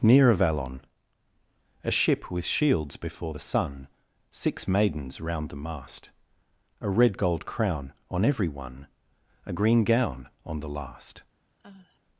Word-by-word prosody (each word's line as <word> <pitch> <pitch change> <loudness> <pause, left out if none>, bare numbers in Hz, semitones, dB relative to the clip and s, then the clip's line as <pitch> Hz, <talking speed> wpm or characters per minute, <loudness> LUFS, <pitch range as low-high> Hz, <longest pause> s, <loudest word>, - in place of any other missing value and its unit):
NEAR 125 +3 +9
AVALON 75 - 0 1.0
A - - -1
ship - - +3
with 90 -1 -2
shields 85 - +2
before 80 -2 -7
the 75 -2 -1
sun, 70 -1 -1 0.4
Six - - +1
maidens 80 -10 0
round 80 -2 -3
the 70 - -10
mast, 75 -2 -7 0.7
A - - -3
red 115 +1 +4
gold 85 -5 0
crown 80 - -2 0.2
on 90 +2 -1
every 115 -7 +3
one, 70 -2 -10 0.6
A - - -6
green 115 +2 +4
gown 110 - +1 0.2
on 80 -1 -6
the 75 - -8
last. 70 -4 -9
80 Hz, 135 wpm, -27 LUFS, 70-105 Hz, 1.0 s, NEAR